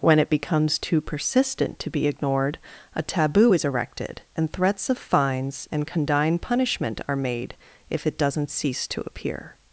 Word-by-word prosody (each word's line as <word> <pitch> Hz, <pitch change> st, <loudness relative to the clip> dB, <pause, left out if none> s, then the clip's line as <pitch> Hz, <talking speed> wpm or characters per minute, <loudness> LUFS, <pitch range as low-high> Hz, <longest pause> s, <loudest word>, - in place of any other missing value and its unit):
When 160 Hz, -1 st, +7 dB
it 155 Hz, -, +3 dB
becomes 155 Hz, 0 st, +2 dB
too 165 Hz, -, +1 dB
persistent 260 Hz, -, 0 dB
to -, -, -6 dB
be 145 Hz, -2 st, +1 dB
ignored 140 Hz, 0 st, 0 dB, 0.4 s
a 160 Hz, -, -1 dB
taboo 185 Hz, +8 st, +5 dB
is 170 Hz, -5 st, +4 dB
erected 125 Hz, -3 st, -3 dB
and 160 Hz, -1 st, -1 dB
threats 195 Hz, +4 st, 0 dB
of 260 Hz, -, +2 dB
fines 135 Hz, -, 0 dB
and 150 Hz, -1 st, 0 dB
condign 155 Hz, 0 st, +1 dB
punishment 245 Hz, -, -1 dB
are 140 Hz, -, 0 dB
made 125 Hz, -3 st, -3 dB, 0.3 s
if -, -, -3 dB
it 155 Hz, -, -1 dB
doesn't 145 Hz, 0 st, 0 dB
cease 140 Hz, -3 st, -1 dB
to -, -, -4 dB
appear. -, -, -8 dB
150 Hz, 165 wpm, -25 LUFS, 140-165 Hz, 0.4 s, When